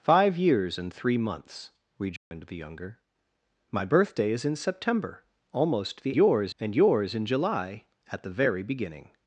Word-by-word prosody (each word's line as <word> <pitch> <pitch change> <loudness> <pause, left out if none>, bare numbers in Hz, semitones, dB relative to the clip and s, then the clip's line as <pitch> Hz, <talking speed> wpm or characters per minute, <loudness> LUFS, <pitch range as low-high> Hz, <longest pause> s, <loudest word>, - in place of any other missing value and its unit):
Five 185 +4 +6
years 100 - +2
and 90 0 -8
three 120 +5 -1
months," 110 -6 -7 0.3
rejoined 85 -4 -9
the 95 - -12
younger." 85 +6 -13 0.7
My 100 -1 -2
birthday 165 - +3
is 115 +2 -3
in 145 +1 -1
September, 190 +7 -3 0.3
almost 130 - -1
the 135 -1 -3
yours, 100 -7 +4
and 110 -2 -5
yours 105 +1 +4
in 110 -1 -2
July, 105 -5 -2 0.3
at - - -8
the 95 - -10
very 90 0 +1
beginning." 100 - -8
105 Hz, 155 wpm, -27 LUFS, 95-145 Hz, 0.7 s, Five